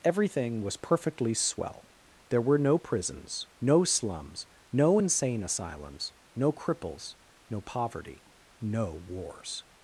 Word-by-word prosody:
Everything 155 - +1
was 100 -1 -4
perfectly 155 -9 0
swell. - - 0 0.4
There 120 - +4
were 140 +5 +5
no 145 +3 +5
prisons, 90 - -4
no 150 +8 +6
slums, 85 - 0 0.2
no 150 +10 +6
insane 135 - +3
asylums, 75 -6 -5 0.2
no 140 +5 +2
cripples, - - -6 0.3
no 105 - -5
poverty, 120 +3 -6 0.4
no 110 -4 -2
wars. 90 +3 -9
120 Hz, 115 wpm, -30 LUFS, 95-150 Hz, 0.4 s, no